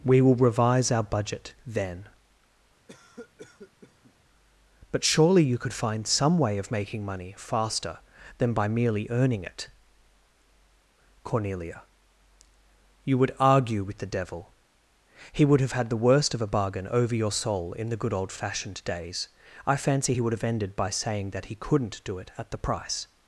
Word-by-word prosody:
We 130 0 +7
will 130 0 +7
revise 125 0 +4
our 115 -2 +2
budget 105 0 -5
then. 100 -3 -6 2.8
But - - -2
surely 165 +3 +7
you 125 -5 +1
could 125 -2 -6
find 110 -2 -3
some 145 +10 +4
way 120 -10 +1
of 95 0 -7
making 105 +1 -5
money 95 -1 -9
faster 110 0 -3 0.4
than 125 -2 +1
by 105 -2 0
merely 110 -1 0
earning 120 -3 +1
it?" - - -10 1.5
Cornelia, 95 -7 -5 1.2
you 135 - +2
would 130 0 +2
argue 130 -6 +5
with 105 +2 -11
the - - -8
devil. 95 - -8 0.8
He 150 - +5
would 145 -1 +6
have 135 - -1
had 125 -2 -1
the 120 - -1
worst 130 +6 +5
of 120 - -3
a - - -1
bargain 95 -2 -2
over 120 +1 +1
your 110 -2 -1
soul 100 -5 -2
in 110 +1 -7
the 115 - -3
good 115 +2 -4
old 95 -1 -3
fashioned - - -6
days. 85 +1 -5 0.4
I 140 +1 +3
fancy 135 -2 +1
he 125 -1 +1
would 115 -1 0
have 115 - -4
ended 105 -4 -3
by 100 - -2
saying 100 0 -3
that 95 -1 -9
he 115 - -11
couldn't 125 -1 -2
do - - -7
it 95 - -15
at - - -11
the - - -8
price." - - -4
115 Hz, 160 wpm, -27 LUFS, 100-125 Hz, 2.8 s, We